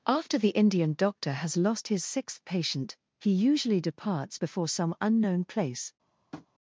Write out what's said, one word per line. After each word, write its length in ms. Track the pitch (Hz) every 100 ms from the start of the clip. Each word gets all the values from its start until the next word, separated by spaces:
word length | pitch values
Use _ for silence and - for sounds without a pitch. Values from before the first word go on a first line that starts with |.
| -
After 320 | 285 - 269
the 100 | 208
Indian 460 | 208 208 185 160 151
doctor 340 | 196 - 147
has 240 | 135 165
lost 340 | 175 190 226 -
his 140 | 202
sixth 400 | - 269 - -
patient, 540 | - 180 156 139 135 - _ _
he 100 | 208
usually 500 | 190 240 294 240 196
departs 600 | 165 - 208 165 135 -
before 320 | 160 - 165
some 260 | - 180 -
unknown 420 | 208 226 208 180
place. 500 | 180 220 147 123 - _ _ _ _ - _ _